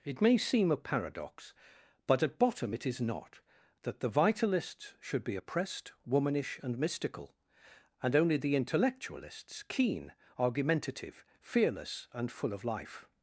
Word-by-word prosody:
It 140 +3 -7
may 230 +3 +8
seem 210 -5 +3
a 150 - +4
paradox, - - -5 0.5
but 135 +1 +5
at 155 -1 -1
bottom 215 - +2
it 115 +4 -5
is 125 -1 -2
not, 115 -1 -5 0.4
that - - -6
the - - 0
vitalists 195 +3 +2
should - - -3
be - - -3
oppressed, - - -4
womanish, 140 +2 +1
and 120 -2 -3
mystical, 155 +5 -3 0.7
and 125 +2 +3
only 160 0 +6
the 145 0 +1
intellectualists 260 - -2
keen, 260 - -1 0.2
argumentative, 140 +5 -1 0.2
fearless, - - 0
and 120 0 -4
full 140 -6 -3
of 100 +1 -8
life. 110 -3 -6
145 Hz, 140 wpm, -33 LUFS, 125-195 Hz, 0.7 s, may